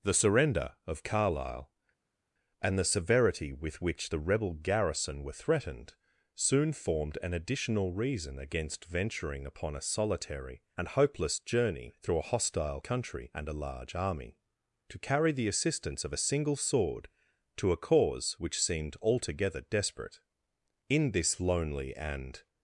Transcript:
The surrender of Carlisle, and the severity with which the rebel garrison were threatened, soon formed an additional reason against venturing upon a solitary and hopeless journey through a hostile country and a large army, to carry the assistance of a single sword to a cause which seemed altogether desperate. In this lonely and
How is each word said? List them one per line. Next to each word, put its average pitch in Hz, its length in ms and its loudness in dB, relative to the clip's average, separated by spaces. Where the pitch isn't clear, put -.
The 98 120 4
surrender 107 580 4
of 80 160 -6
Carlisle, 67 640 0
and 95 160 2
the 92 80 4
severity 92 680 4
with 78 280 -6
which 85 300 0
the 85 100 -2
rebel 92 360 2
garrison 80 680 0
were 69 120 -8
threatened, 123 640 -2
soon 147 380 2
formed 76 500 -2
an 87 120 -2
additional 95 580 -2
reason 92 460 -4
against 76 480 -6
venturing 85 580 -4
upon 73 320 -6
a 71 60 -8
solitary 76 800 -4
and - 100 -4
hopeless 139 520 2
journey 92 600 -2
through - 160 2
a 78 140 -2
hostile 76 500 -2
country 92 560 -6
and 76 160 -4
a 76 100 -4
large 65 360 -8
army, 85 420 -2
to - 100 -12
carry 156 320 2
the 127 160 0
assistance - 560 -2
of 73 100 -4
a - 100 -4
single 147 320 0
sword 85 520 0
to 95 160 2
a 85 60 4
cause 82 600 2
which - 240 -4
seemed 78 400 -2
altogether 98 600 0
desperate. - 580 -4
In 143 240 4
this - 260 2
lonely 78 560 0
and 67 480 -6